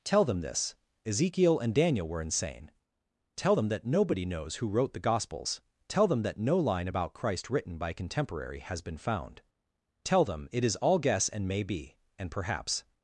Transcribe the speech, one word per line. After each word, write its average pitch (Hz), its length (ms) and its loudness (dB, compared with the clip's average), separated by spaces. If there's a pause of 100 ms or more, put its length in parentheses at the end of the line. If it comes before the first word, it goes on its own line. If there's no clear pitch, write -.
Tell 208 220 4
them 95 160 0
this - 340 -4 (300)
Ezekiel 165 540 4
and 117 140 0
Daniel 131 340 2
were 82 140 -4
insane. 80 500 -6 (640)
Tell 196 200 2
them 113 160 2
that 107 180 -2
nobody 131 380 2
knows 80 320 -4
who 117 100 -2
wrote 110 260 2
the 110 60 -8
gospels, - 640 -2 (260)
tell 202 220 4
them 123 140 2
that 98 140 -2
no 131 200 2
line 95 320 0
about 90 260 -2
Christ - 360 -4
written 107 280 -2
by 85 140 -4
a - 20 -8
contemporary 82 680 -6
has 87 220 -8
been 80 160 -8
found. 87 440 -6 (600)
Tell 185 220 6
them 76 280 -8
it 120 100 0
is 110 140 2
all 170 220 2
guess 120 280 2
and 101 220 -2
may 98 140 0
be, 87 340 -6 (200)
and 90 140 -6
perhaps. - 540 -4 (180)